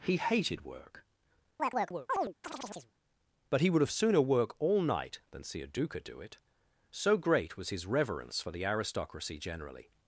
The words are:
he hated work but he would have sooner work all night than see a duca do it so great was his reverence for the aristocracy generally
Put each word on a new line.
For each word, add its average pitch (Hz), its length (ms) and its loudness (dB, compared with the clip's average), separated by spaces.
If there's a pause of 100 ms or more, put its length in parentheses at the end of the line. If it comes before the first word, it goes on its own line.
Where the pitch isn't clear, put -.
he 180 140 2
hated 156 480 0
work 65 400 -14 (2500)
but 135 120 2
he 180 100 6
would 160 100 4
have 139 100 4
sooner 214 300 6
work 131 380 4
all 190 220 4
night 90 400 -2 (100)
than 71 120 -12
see - 200 -8
a 69 40 -10
duca 78 340 -4
do 62 200 -12
it - 160 -14 (540)
so 208 260 2
great 147 400 2
was 95 140 -8
his 90 160 -4
reverence 98 540 -2
for 87 120 -6
the 87 140 -4
aristocracy 95 760 -4
generally 73 520 -10 (160)